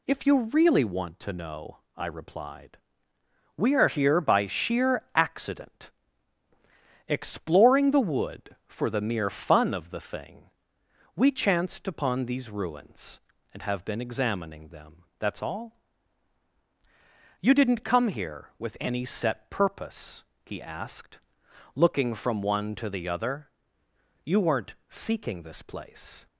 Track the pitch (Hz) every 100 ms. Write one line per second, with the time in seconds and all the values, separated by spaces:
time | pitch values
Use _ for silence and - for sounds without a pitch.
0 | - 269 277 285 226 285 339 214 110 92
1 | 87 80 - 90 82 76 76 - _ -
2 | 87 80 - 82 73 71 71 - _ _
3 | _ _ _ _ _ - 233 285 175 -
4 | 139 160 147 101 101 - - 233 262 254
5 | _ - 160 - - 87 - _ - _
6 | _ _ _ _ _ _ _ _ _ _
7 | - 147 - - - 175 240 269 277 277
8 | 196 135 85 80 - - _ - 127 104
9 | 104 117 101 - - 185 226 95 85 87
10 | - 80 73 82 82 _ _ _ _ _
11 | _ - 269 269 208 175 180 - - -
12 | 135 127 120 127 117 104 90 73 - -
13 | - - _ _ _ 95 - 98 - 107
14 | 123 120 123 98 80 78 78 78 76 80
15 | _ _ 104 - 110 190 233 _ _ _
16 | _ _ _ _ _ _ _ _ _ _
17 | _ _ _ _ 202 269 247 240 - 247
18 | 247 123 85 73 - _ 113 - 131 123
19 | 127 - 113 - _ - 196 - 76 -
20 | - - _ _ - 95 78 82 113 -
21 | - - _ _ _ - - - 165 -
22 | 123 110 123 107 101 104 104 104 107 95
23 | 87 85 113 143 - _ _ _ _ _
24 | _ _ - 202 175 131 98 - _ -
25 | - 220 - 90 80 - - 82 - -
26 | - - -